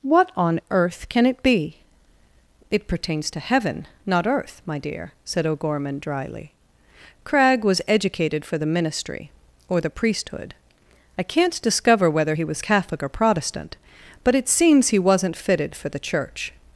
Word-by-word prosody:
"What 350 Hz, +6 st, +4 dB
on 165 Hz, -2 st, 0 dB
earth 175 Hz, -2 st, 0 dB
can 240 Hz, 0 st, +4 dB
it 255 Hz, 0 st, -2 dB
be?" 210 Hz, -, +2 dB, 1.0 s
"It 210 Hz, -1 st, -1 dB
pertains 160 Hz, -3 st, -3 dB
to 160 Hz, -, -9 dB
heaven, 260 Hz, -, -1 dB, 0.2 s
not 180 Hz, -1 st, 0 dB
earth, 270 Hz, +5 st, -2 dB
my 155 Hz, -3 st, -6 dB
dear," 150 Hz, +2 st, -10 dB
said 170 Hz, -2 st, -3 dB
O'Gorman 150 Hz, -3 st, -3 dB
dryly. 145 Hz, +1 st, -8 dB, 0.7 s
"Cragg 260 Hz, -4 st, +4 dB
was 190 Hz, -4 st, +2 dB
educated 175 Hz, -7 st, 0 dB
for 165 Hz, -, -4 dB
the 155 Hz, -, -4 dB
ministry 160 Hz, -1 st, -3 dB, 0.4 s
or 180 Hz, -2 st, +1 dB
the 165 Hz, -2 st, -4 dB
priesthood 220 Hz, +1 st, -4 dB, 0.6 s
I -, -, -1 dB
can't 345 Hz, +1 st, +1 dB
discover 225 Hz, -4 st, +4 dB
whether 155 Hz, 0 st, +1 dB
he 160 Hz, +1 st, -2 dB
was 155 Hz, -1 st, -5 dB
Catholic 195 Hz, -6 st, 0 dB
or 140 Hz, -, -4 dB
Protestant 225 Hz, +5 st, -1 dB, 0.5 s
but 250 Hz, 0 st, +4 dB
it 260 Hz, -2 st, 0 dB
seems 295 Hz, -5 st, +6 dB
he 210 Hz, -5 st, +3 dB
wasn't 190 Hz, -2 st, +2 dB
fitted 175 Hz, -6 st, -1 dB
for -, -, -8 dB
the -, -, -8 dB
church. -, -, -5 dB
180 Hz, 160 wpm, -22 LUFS, 155-235 Hz, 1.0 s, seems